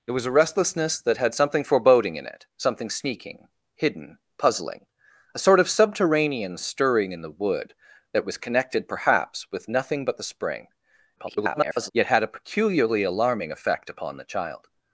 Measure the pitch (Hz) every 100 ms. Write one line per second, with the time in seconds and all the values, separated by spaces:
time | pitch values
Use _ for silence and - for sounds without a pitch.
0 | - 123 120 135 160 - 180 165 156 -
1 | - 113 120 - 143 151 139 135 113 123
2 | 98 78 64 - - _ 131 113 113 -
3 | 143 117 - - _ _ _ _ 151 -
4 | 71 - _ - 143 - 71 - _ _
5 | _ _ _ - - 190 175 - 233 208
6 | 175 156 151 131 95 87 - - 135 117
7 | 95 85 80 76 101 80 - - - -
8 | _ 107 98 - - 123 131 113 - 98
9 | - 107 - - - 95 - 123 - 143
10 | 123 - - - 82 58 - _ _ _
11 | _ _ - - 104 - - - - 113
12 | 104 120 110 - - - 214 170 113 110
13 | 95 92 120 117 80 71 110 80 - -
14 | 76 69 64 101 82 65 _ _ _